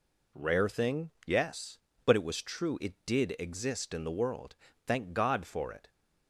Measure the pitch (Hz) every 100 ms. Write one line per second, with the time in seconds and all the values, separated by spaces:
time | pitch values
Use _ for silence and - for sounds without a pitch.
0 | _ _ _ - 76 87 101 - 120 147
1 | 165 _ - 98 147 - - - _ _
2 | - 110 82 - - - 170 113 98 -
3 | - 123 113 - 87 87 127 117 - 82
4 | 80 85 123 113 - - - _ - 131
5 | 92 87 117 127 - 82 65 52 - _
6 | _ _